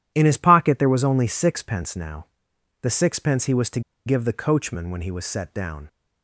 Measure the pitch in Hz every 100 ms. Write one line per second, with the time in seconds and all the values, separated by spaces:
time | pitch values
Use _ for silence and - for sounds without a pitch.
0 | _ 151 156 139 180 170 - 135 135 131
1 | 139 131 120 - 170 - - 98 82 90
2 | 80 76 - _ _ _ _ _ 123 -
3 | 175 - 156 131 - 123 120 123 - _
4 | - 131 117 - - 151 - 87 85 90
5 | 87 90 - 110 87 104 90 76 76 _
6 | _ _